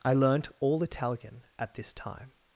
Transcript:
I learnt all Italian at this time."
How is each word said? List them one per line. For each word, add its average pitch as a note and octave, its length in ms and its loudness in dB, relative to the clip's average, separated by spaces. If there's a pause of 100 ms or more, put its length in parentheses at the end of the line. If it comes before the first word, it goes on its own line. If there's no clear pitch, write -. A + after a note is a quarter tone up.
I B2+ 100 4
learnt C3+ 360 4 (100)
all D3 240 2
Italian A#2+ 600 -6 (160)
at A2+ 160 -8
this - 180 -10
time." - 400 -12 (220)